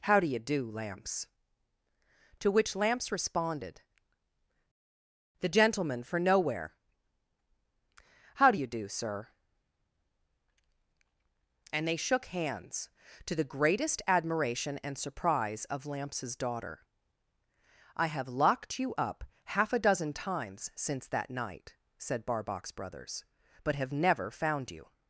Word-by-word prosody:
How 205 0 +8
do 185 - +1
you 130 -7 -1
do, 135 +2 -1
Lamps?' 110 -3 -6 1.1
To 205 - +4
which 220 +1 +4
Lamps 220 +5 +1
responded:' 165 -5 -2 1.6
The 180 - 0
gentleman 190 - +5
for 175 +7 -2
Nowhere! 185 +1 +3 1.6
How 275 -1 +10
do 230 - +2
you 135 - -3
do, 115 -4 -6
sir?' 105 0 -5 2.4
And 155 +2 0
they 165 - +2
shook 255 - +1
hands, 150 - -4 0.4
to - - -2
the 160 - +2
greatest 155 - +2
admiration 155 - +2
and 140 -1 -5
surprise 135 - 0
of 140 0 -7
Lamps's 140 -3 -5
daughter.' 120 -3 -5 1.1
I 165 - +3
have 140 -5 -4
locked 145 - +3
you 260 0 -2
up - - -3 0.2
half 210 +3 +2
a 245 - +3
dozen 185 -8 +4
times 140 - -5
since 140 -4 -3
that - - -2
night,' 120 -8 -7 0.2
said - - -4
Barbox - - -4
Brothers,' - - -9 0.4
but 150 -1 +1
have 135 0 -3
never 175 +4 +3
found 150 -6 -1
you.' 80 -2 -16
150 Hz, 120 wpm, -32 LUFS, 125-185 Hz, 2.4 s, How